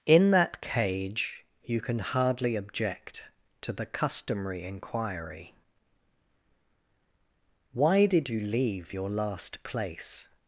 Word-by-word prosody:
"In 170 +6 +9
that 180 -3 +5
cage, 95 -1 -1 0.2
you 115 -1 -1
can 120 +1 -2
hardly 125 +2 +1
object 100 -1 -4 0.4
to - - -1
the - - -5
customary 95 -3 -2
inquiry. 95 -3 -6 2.2
Why 165 +10 +6
did 175 -8 +3
you 115 -3 -2
leave 105 -5 -1
your 95 0 -4
last 105 -2 -3
place?" - - -5
110 Hz, 105 wpm, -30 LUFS, 95-130 Hz, 2.2 s, In